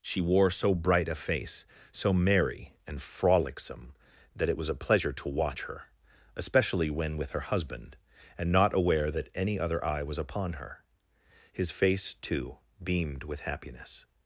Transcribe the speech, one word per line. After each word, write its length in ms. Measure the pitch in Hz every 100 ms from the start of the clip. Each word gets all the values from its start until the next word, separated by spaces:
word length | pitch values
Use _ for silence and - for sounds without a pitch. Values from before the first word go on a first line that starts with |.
She 200 | - 95
wore 280 | 85 95 95
so 240 | - 101
bright 340 | 90 87 90 82
a 80 |
face, 500 | 78 - 78 57 - - - -
so 200 | - 101
merry 680 | 92 90 98 69 - - _ -
and 140 | 71
frolicsome, 960 | - - 92 90 69 64 - 58 62 - _ _ _
that 140 | - 82
it 80 | 71
was 120 | 78
a 60 |
pleasure 380 | 71 - 92 76
to 160 | 69 73
watch 340 | 71 76 -
her, 200 | - - - _ _ - _
especially 540 | - - 131 120 90 78
when 280 | 73 80 76
with 140 | 71
her 100 | 76
husband, 560 | - 101 69 62 55 - _ _ - -
and 140 | 85
not 220 | 92 104
aware 380 | 98 87 80 76
that 180 | 76 71
any 240 | - 98 101
other 240 | 82 82
eye 200 | 78 76
was 140 | 73 73
upon 360 | 73 104 92
her. 300 | 71 - - _ _ _ _ _ - _
His 180 | - 87
face, 420 | - 95 95 -
too, 440 | - - 76 64 67 _ _
beamed 420 | 90 90 78 69
with 180 | 76 73
happiness. 640 | - 71 - 62 - - - _